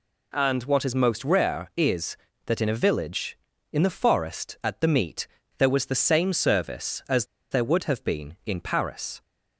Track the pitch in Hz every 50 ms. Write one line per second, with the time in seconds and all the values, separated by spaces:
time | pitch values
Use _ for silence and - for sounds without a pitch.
0 | _ _ _ _ _ _ - 147 143 135 131 127 117 135 143 135 - 135 120 131
1 | 127 123 110 - - 135 180 190 127 90 76 78 90 - _ - 165 123 95 85
2 | 82 - - _ _ _ _ _ _ - 117 - 110 107 110 117 156 202 156 98
3 | 80 78 90 - - - - _ _ _ _ _ _ _ - 147 175 190 180 -
4 | - 240 156 95 80 82 - - - - - _ - 113 101 _ - 160 156 131
5 | 92 78 - - - _ _ _ _ _ _ _ 135 131 131 139 - _ 135 -
6 | - - 165 160 180 190 180 - - 139 107 95 82 - 62 62 - - - -
7 | _ - 135 123 113 _ _ _ _ _ - 127 120 120 160 180 - - 139 -
8 | _ - 82 76 73 73 80 _ _ 110 95 87 - - - 165 107 76 - -
9 | - - - - _ _ _ _ _ _ _